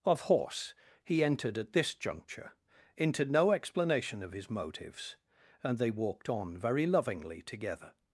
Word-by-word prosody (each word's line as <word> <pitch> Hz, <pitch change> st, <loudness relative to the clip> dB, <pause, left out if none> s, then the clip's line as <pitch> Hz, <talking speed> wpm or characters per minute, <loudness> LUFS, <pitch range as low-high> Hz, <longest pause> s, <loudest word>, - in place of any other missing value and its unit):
Of -, -, +4 dB
horse, 410 Hz, 0 st, +2 dB, 0.3 s
he 160 Hz, -3 st, +3 dB
entered 130 Hz, -7 st, +1 dB
at 110 Hz, -, -7 dB
this -, -, +4 dB
juncture, -, -, -8 dB, 0.4 s
into 155 Hz, -2 st, +2 dB
no 155 Hz, +8 st, +6 dB
explanation 155 Hz, -, +1 dB
of 90 Hz, -, -10 dB
his 100 Hz, 0 st, -10 dB
motives, 90 Hz, -9 st, -8 dB, 0.4 s
and 125 Hz, -2 st, -1 dB
they 120 Hz, -2 st, +2 dB
walked 110 Hz, +2 st, -4 dB
on 95 Hz, -7 st, -3 dB
very 125 Hz, -, +1 dB
lovingly 80 Hz, -, 0 dB
together. -, -, -8 dB
120 Hz, 150 wpm, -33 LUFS, 100-155 Hz, 0.4 s, no